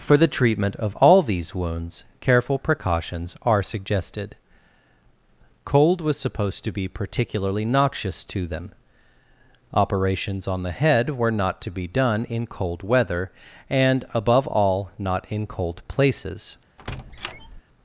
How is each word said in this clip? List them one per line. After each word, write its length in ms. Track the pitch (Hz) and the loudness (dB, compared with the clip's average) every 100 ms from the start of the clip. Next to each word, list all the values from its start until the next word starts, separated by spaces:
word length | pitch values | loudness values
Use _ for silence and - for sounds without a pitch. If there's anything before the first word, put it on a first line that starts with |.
For 160 | - 147 | 4 4
the 100 | 160 | 6
treatment 480 | - 120 107 101 - | 4 2 2 -2 0
of 200 | 107 - | -4 4
all 260 | 139 190 | 8 8
these 320 | 135 90 80 | 6 -2 -2
wounds 520 | 92 87 82 85 - - _ | -4 -2 -2 -6 -10 -14 _
careful 360 | - 123 - 135 | 2 2 2 -4
precautions 760 | - 156 95 82 - 87 85 - | -2 -2 0 -2 -2 -6 -8 -4
are 180 | 123 107 | 2 2
suggested. 720 | 95 104 95 101 - - 101 - _ _ _ _ _ _ _ _ _ _ _ _ - | 0 -6 -2 -2 -2 -6 -10 -12 _ _ _ _ _ _ _ _ _ _ _ _ 0
Cold 340 | 143 156 180 | 4 4 2
was 180 | 156 143 | -2 -2
supposed 460 | 123 - 101 - | -4 -2 -4 -4
to 80 | 113 | -6
be 160 | 98 95 | -4 -6
particularly 800 | - 98 - 120 107 98 101 107 | -6 -4 -2 -2 -2 -2 -2 0
noxious 580 | 135 139 - 95 - | 2 0 -2 -6 -6
to 220 | - 101 87 | -6 -6 -4
them. 260 | 82 85 - _ _ _ _ _ _ _ _ _ | -6 -10 -18 _ _ _ _ _ _ _ _ _
Operations 760 | 101 98 98 95 95 - 98 95 | 0 2 2 0 0 -2 -4 -4
on 140 | 92 | -4
the 100 | 90 | -4
head 460 | 82 156 123 127 131 | 0 2 4 2 0
were 120 | 117 | 0
not 300 | 110 95 - | 2 0 -2
to 80 | - | -8
be 160 | 90 90 | -6 -4
done 380 | 131 127 107 117 | 0 2 0 -2
in 160 | 117 117 | -4 -6
cold 360 | - 90 87 | -4 -4 -4
weather 480 | 98 127 95 87 92 - - - - | 0 2 2 -2 -4 -10 -20 -20 -4
and, 360 | 135 131 131 - | 2 2 2 -2
above 340 | 117 107 123 135 | -2 2 2 2
all, 420 | 107 101 95 92 - | 2 2 2 -4 -6
not 280 | 95 92 - | -2 -2 -4
in 160 | 107 107 | -6 -4
cold 360 | - 85 85 - | -4 -4 -6 -6
places. 680 | - 139 - 85 85 - - _ _ - - - - - - 196 - _ _ | 2 2 2 -6 -8 -10 -10 _ _ -10 -10 -12 -10 -10 -10 -18 -20 _ _